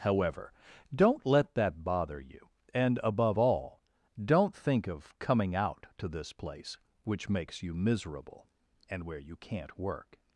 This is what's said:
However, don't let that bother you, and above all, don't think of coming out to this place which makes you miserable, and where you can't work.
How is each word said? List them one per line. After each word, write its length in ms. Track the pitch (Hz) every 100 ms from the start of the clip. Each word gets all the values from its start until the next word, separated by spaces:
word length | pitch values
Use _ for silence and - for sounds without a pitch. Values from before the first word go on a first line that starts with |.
However, 500 | 104 98 87 - - _ - - _
don't 360 | 135 208 294 135
let 260 | 139 143
that 300 | - 101 78
bother 360 | 80 90 85 73
you, 300 | 65 - - _ _
and 260 | 127 127 123
above 360 | 113 104 113 101
all, 460 | 123 85 65 - _ _ _ -
don't 380 | 104 160 202
think 340 | - - 127 95
of 320 | 78 - _
coming 360 | - 123 95
out 320 | 90 101 - - -
to 100 | 92
this 280 | 78 73
place 420 | - 82 73 - - _ _
which 260 | - 104 -
makes 320 | 98 80 -
you 100 | 90
miserable, 760 | 85 101 117 - 71 - - _ _ _ _ _
and 140 | 92
where 160 | 85 76
you 160 | 71 82
can't 420 | - 101 73 -
work. 400 | 95 76 - - _